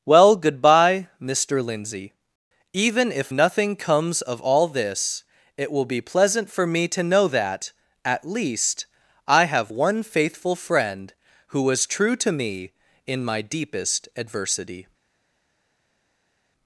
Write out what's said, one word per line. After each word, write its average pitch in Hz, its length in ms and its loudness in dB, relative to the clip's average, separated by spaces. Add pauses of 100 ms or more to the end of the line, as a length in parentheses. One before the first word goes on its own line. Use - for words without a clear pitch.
"Well, 185 320 8
goodbye, 160 720 4 (100)
Mister 135 420 -4
Lindsay! 107 540 -10 (580)
Even 226 380 0
if 135 220 -6
nothing 180 440 2
comes 165 480 0
of 120 180 -6
all 147 280 2
this, 110 560 -6 (320)
it 143 160 -6
will 139 140 0
be 120 140 -4
pleasant 196 480 0
for 180 200 -2
me 170 200 0
to 180 140 -4
know 185 240 2
that, 104 460 -4 (320)
at 127 240 -4
least, 175 580 -4 (400)
I 151 200 6
have 117 260 -2
one 180 340 -2
faithful 170 520 -2
friend 101 580 -4 (340)
who 139 140 -2
was 131 240 2
true 226 300 0
to 220 160 -2
me, 101 400 -6 (340)
in 131 180 -4
my 110 160 -2
deepest 107 760 -6
adversity." 95 720 -8 (1800)